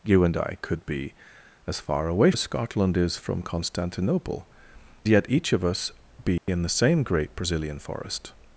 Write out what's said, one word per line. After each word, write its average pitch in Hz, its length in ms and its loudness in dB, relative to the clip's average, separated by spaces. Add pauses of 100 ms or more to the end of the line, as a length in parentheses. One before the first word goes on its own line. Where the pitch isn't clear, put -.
You 98 200 6
and 85 120 4
I - 260 -4
could - 240 -6
be 69 280 -6 (540)
as 85 120 -6
far 76 280 -2
away 101 240 4
as 180 100 -2
Scotland 101 560 -2
is 87 220 0
from 90 240 -4
Constantinople, 90 1040 -4 (600)
yet 107 200 6
each - 240 0
of 95 120 2
us - 280 -2 (340)
be 92 260 0
in 87 120 0
the 85 60 -2
same 151 340 2
great 78 320 -2
Brazilian 78 440 -4
forest. - 540 -10 (240)